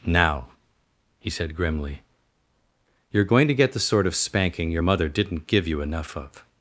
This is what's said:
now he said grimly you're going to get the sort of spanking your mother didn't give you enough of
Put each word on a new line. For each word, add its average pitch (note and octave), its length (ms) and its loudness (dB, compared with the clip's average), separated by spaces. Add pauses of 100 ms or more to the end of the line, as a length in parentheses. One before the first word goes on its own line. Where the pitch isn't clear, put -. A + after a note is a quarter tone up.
now E2 440 2 (720)
he - 100 -8
said D#2 280 -6
grimly D2+ 460 -4 (1080)
you're G#2 140 2
going B2+ 240 4
to C#3+ 60 0
get C3 180 2
the A2+ 80 -4
sort G2+ 260 2
of F2 80 -2
spanking F2 560 -2
your E2 120 0
mother F2 280 2
didn't E2+ 380 -4
give G2 200 2
you D2+ 140 -4
enough D2+ 340 -8
of C2+ 300 -14 (160)